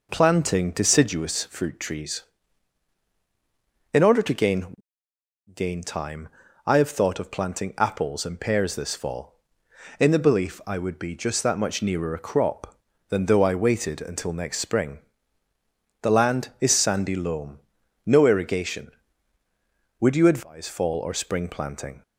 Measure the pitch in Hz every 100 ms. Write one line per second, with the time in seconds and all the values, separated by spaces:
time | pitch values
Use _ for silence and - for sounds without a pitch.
0 | _ - 160 170 151 95 90 - 104 -
1 | 120 82 80 - - - 87 - - 78
2 | 76 - _ _ _ _ _ _ _ _
3 | _ _ _ _ _ _ _ _ _ 143
4 | 190 240 - 127 101 95 90 - _ _
5 | _ _ _ _ _ 92 92 87 85 82
6 | 76 78 80 _ _ _ - 143 143 -
7 | 95 92 90 - 92 90 98 - 98 -
8 | 73 76 85 87 113 107 92 - 69 -
9 | 69 62 - _ _ _ _ - - -
10 | 143 160 147 107 92 - - 95 92 85
11 | 87 85 117 - 127 95 104 - 101 90
12 | 82 80 - 143 98 - - _ _ _
13 | _ 98 92 107 95 92 117 117 - 76
14 | - 87 90 85 85 - - 113 76 71
15 | _ _ _ _ _ _ _ _ _ _
16 | 113 110 120 127 - _ 135 - - 98
17 | 95 95 85 80 73 71 _ _ _ _
18 | - 139 139 98 87 92 90 - 71 _
19 | _ _ _ _ _ _ _ _ _ _
20 | 123 143 170 143 - 78 - - 87 80
21 | - - - 92 87 - 73 71 69 65
22 | _